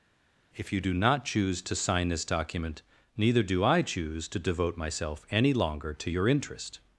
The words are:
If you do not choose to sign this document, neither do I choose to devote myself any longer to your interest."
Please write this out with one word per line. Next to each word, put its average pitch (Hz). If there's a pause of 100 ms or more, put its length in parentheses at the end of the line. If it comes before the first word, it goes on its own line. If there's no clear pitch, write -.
(540)
If -
you 98
do 92
not 117
choose 95
to -
sign 90
this 85
document, 82 (340)
neither 117
do 92
I 160
choose 80
to 104
devote 85
myself 78
any 123
longer 78
to -
your 90
interest." - (180)